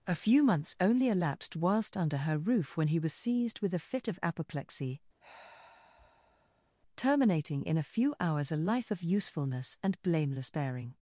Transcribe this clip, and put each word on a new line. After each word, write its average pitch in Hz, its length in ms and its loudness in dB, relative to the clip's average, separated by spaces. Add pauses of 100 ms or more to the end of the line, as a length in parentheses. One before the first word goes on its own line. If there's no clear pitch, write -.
A 180 80 2
few 247 260 4
months 185 380 2
only 247 300 4
elapsed 170 460 -2
whilst 190 400 0
under 156 220 0
her 151 220 0
roof 190 360 0
when 156 120 2
he 156 100 2
was 156 160 -2
seized 240 460 -2
with 196 120 -2
a 175 80 -2
fit - 280 -6
of 185 160 -4
apoplexy, 139 760 -4 (2000)
terminating 208 680 2
in 165 120 0
a 156 140 -2
few 277 300 0
hours 151 320 0
a 156 40 0
life 214 360 -2
of 185 100 -4
usefulness 143 800 -2
and 190 220 -2
blameless 147 460 0
bearing. 127 500 -6 (180)